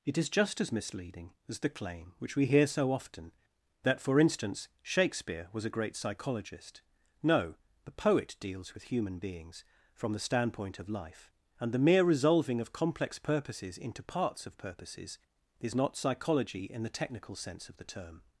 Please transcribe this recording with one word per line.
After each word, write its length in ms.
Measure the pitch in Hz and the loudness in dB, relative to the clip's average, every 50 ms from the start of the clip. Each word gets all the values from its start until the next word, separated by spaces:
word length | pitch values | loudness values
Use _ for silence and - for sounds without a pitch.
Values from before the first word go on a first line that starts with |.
| _ | _
It 140 | 147 139 | 0 0
is 120 | 170 160 - | 0 0 2
just 300 | - 202 208 202 - - | 4 2 2 2 2 -2
as 120 | - - | 0 0
misleading 640 | 127 107 - - - 95 90 87 - 87 85 87 _ _ _ | 0 -2 -2 -4 -8 -8 -8 -10 -12 -12 -14 -14 _ _ _
as 120 | - 113 - | -10 -6 -2
the 100 | - 147 | -2 -2
claim, 440 | - - 107 90 87 85 85 90 - | -2 -2 -6 -6 -6 -8 -12 -16 -12
which 180 | _ 120 - - | _ -10 -4 0
we 120 | 143 139 | 0 2
hear 180 | 120 139 147 147 | 6 8 6 6
so 260 | 143 - 156 139 131 | 6 2 0 2 2
often, 420 | 131 131 - - - 85 80 85 _ _ _ _ _ _ _ _ _ _ - | 0 -2 -4 -10 -12 -12 -12 -12 _ _ _ _ _ _ _ _ _ _ 0
that 180 | 131 131 - | 0 0 2
for 180 | - 139 131 147 | 2 4 8 8
instance 480 | 160 160 - - 117 101 98 - - - _ _ | 8 8 6 2 -4 -4 -4 -6 -10 -14 _ _
Shakespeare 680 | _ - - 185 185 - - - - - 87 80 87 90 104 | _ 0 2 2 4 2 0 -4 -6 -6 -6 -6 -8 -6 -6
was 100 | 110 104 | -4 -4
a 60 | 110 | -2
great 260 | - 113 110 104 - | -2 -2 -2 -2 -4
psychologist. 840 | - - 110 101 - - 143 127 107 95 - - 82 - - - - _ _ _ _ _ _ _ _ | -4 -6 -6 -6 -4 -4 -2 -2 -2 -4 -8 -14 -14 -14 -18 -20 -20 _ _ _ _ _ _ _ _
No, 320 | - 156 165 131 90 85 - _ _ _ _ _ _ | 2 4 4 4 2 0 -8 _ _ _ _ _ _
the 60 | - | -18
poet 440 | - - - 214 202 131 - - - _ | -14 0 4 4 4 4 2 -2 -12 _
deals 340 | - 98 92 95 92 - - | -8 -8 -8 -8 -10 -12 -14
with 120 | 107 - | -16 -8
human 340 | - 123 120 107 95 92 90 | -2 -2 0 0 -2 -4 -6
beings 440 | 92 98 90 85 80 82 82 - - _ _ _ _ _ _ | -6 -8 -8 -8 -12 -14 -16 -18 -20 _ _ _ _ _ _
from 200 | - - 113 107 | -6 -4 -4 -2
the 60 | 110 | -4
standpoint 600 | - - 131 123 120 113 - - 104 95 92 - | -2 0 2 2 2 2 -2 -4 -8 -8 -8 -10
of 100 | 87 98 | -8 -6
life 420 | 107 101 82 82 - - - _ _ _ _ _ _ _ | -6 -6 -6 -10 -14 -18 -20 _ _ _ _ _ _ _
and 120 | 123 117 | -4 0
the 80 | 110 123 | 2 6
mere 240 | 135 160 180 190 180 | 8 8 8 8 8
resolving 560 | 175 160 135 127 151 170 165 147 131 120 117 | 6 4 6 6 6 6 6 4 2 0 0
of 140 | 113 - - | -2 -4 -2
complex 460 | - 165 170 - - 143 - - - | 0 0 0 2 0 -4 -4 -4 -6
purposes 580 | - - 151 151 143 - 110 - 104 95 87 | -2 0 0 0 0 -4 -10 -8 -8 -10 -10
into 240 | - - 117 107 - | -8 -8 -8 -8 -8
parts 460 | - - - 175 185 135 - - - | -14 -6 -2 0 0 0 -2 -6 -14
of 100 | - - | -14 -14
purposes 600 | - - 98 87 - - - - 87 90 87 - _ _ _ _ _ _ _ _ _ | -10 -10 -10 -10 -10 -14 -14 -12 -12 -12 -12 -14 _ _ _ _ _ _ _ _ _
is 160 | - 117 - | -6 -2 2
not 220 | 127 135 - - | 2 2 2 0
psychology 680 | - - 139 127 - - - 160 139 117 - - 95 95 | -2 -2 -2 -2 0 0 2 2 2 2 -2 -6 -8 -8
in 160 | 98 120 120 | -8 -6 -6
the 80 | 110 113 | -6 -6
technical 460 | - - 160 - 127 104 - - 101 | -4 -6 -6 -6 -6 -12 -10 -12 -12
sense 340 | - - 98 87 87 - - | -10 -10 -10 -10 -12 -14 -16
of 80 | 90 | -16
the 60 | - - | -16 -16
term. 400 | - - 107 90 82 82 82 - _ _ _ | -12 -12 -12 -12 -12 -14 -18 -20 _ _ _